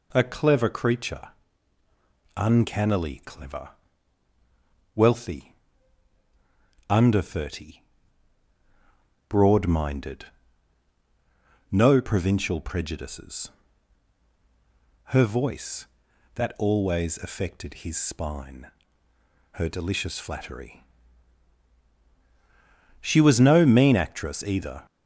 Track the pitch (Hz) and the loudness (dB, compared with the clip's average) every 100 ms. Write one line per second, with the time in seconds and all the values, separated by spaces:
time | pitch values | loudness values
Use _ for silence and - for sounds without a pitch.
0 | _ 127 123 - 151 139 113 - 120 123 | _ -2 -2 0 2 4 2 0 -2 -2
1 | - - - _ _ _ _ _ _ _ | -6 -12 -14 _ _ _ _ _ _ _
2 | _ _ _ - 110 117 113 - 208 98 | _ _ _ -4 2 2 2 0 0 0
3 | 80 65 - - 69 67 69 _ _ _ | -4 -8 -16 -18 -12 -12 -14 _ _ _
4 | _ _ _ _ _ _ _ _ _ - | _ _ _ _ _ _ _ _ _ 2
5 | 113 117 - 73 - _ _ _ _ _ | 2 2 -8 -12 -16 _ _ _ _ _
6 | _ _ _ _ _ _ _ _ - 104 | _ _ _ _ _ _ _ _ 0 4
7 | 120 104 85 - 71 - 78 - _ _ | 4 4 -2 -8 -8 -12 -18 -20 _ _
8 | _ _ _ _ _ _ _ _ _ _ | _ _ _ _ _ _ _ _ _ _
9 | _ _ _ 104 98 104 87 80 73 71 | _ _ _ 4 6 4 2 0 -2 -8
10 | 69 67 - _ _ _ _ _ _ _ | -10 -14 -18 _ _ _ _ _ _ _
11 | _ _ _ _ _ _ _ 98 120 139 | _ _ _ _ _ _ _ 4 4 4
12 | 127 104 90 98 - 85 - 92 82 78 | 2 -2 0 -2 -2 -6 -6 -8 -6 -10
13 | - - - - - _ _ _ _ _ | -10 -16 -16 -16 -16 _ _ _ _ _
14 | _ _ _ _ _ _ _ _ _ _ | _ _ _ _ _ _ _ _ _ _
15 | - 131 113 113 131 78 - - - _ | 0 2 2 0 -4 -6 -12 -14 -16 _
16 | _ _ _ - 120 - 104 107 95 85 | _ _ _ -6 -6 -2 0 0 0 -2
17 | 85 - 90 - 90 _ - - 87 80 | -4 -6 -12 -8 -8 _ -14 -12 -10 -8
18 | - - 78 73 65 65 62 _ _ _ | -10 -8 -10 -10 -14 -18 -20 _ _ _
19 | _ _ _ _ _ - 101 90 85 98 | _ _ _ _ _ -6 -6 -4 -6 -4
20 | - - - 73 - 64 60 - _ _ | -6 -10 -12 -12 -12 -16 -18 -20 _ _
21 | _ _ _ _ _ _ _ _ _ _ | _ _ _ _ _ _ _ _ _ _
22 | _ _ _ _ _ _ _ _ _ _ | _ _ _ _ _ _ _ _ _ _
23 | - 156 151 117 135 165 160 117 139 110 | 0 4 6 6 6 6 6 6 6 4
24 | 78 - 78 73 101 95 71 67 - _ | 0 -6 -10 -8 -4 -4 -4 -14 -20 _